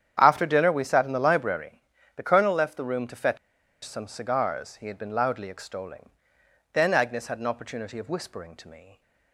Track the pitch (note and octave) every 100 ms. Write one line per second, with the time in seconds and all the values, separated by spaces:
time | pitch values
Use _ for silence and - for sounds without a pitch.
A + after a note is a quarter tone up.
0 | _ - C#3 D3 D#3+ D3+ F3 D3 C3 C#3
1 | C3+ C3 C#3 E3+ A#2+ E2+ C#2+ _ _ _
2 | _ - - F3+ G#3 E3+ D3+ - B2+ B2+
3 | A#2+ - C3 - _ _ _ _ - A#2
4 | G#2 - A#2 C3 G#2+ C#2 - - G#2+ G2+
5 | G#2 G#2+ B2+ A2 G2 F#2 - F#2+ F#2+ -
6 | - _ _ _ _ _ _ D3+ E3+ E3
7 | B2 A#2+ - A2+ A#2+ A#2 A2+ A#2+ G#2+ A#2
8 | G#2+ F3 - G2+ E2+ E2 F2 D#2+ F#2 G2
9 | _ _ _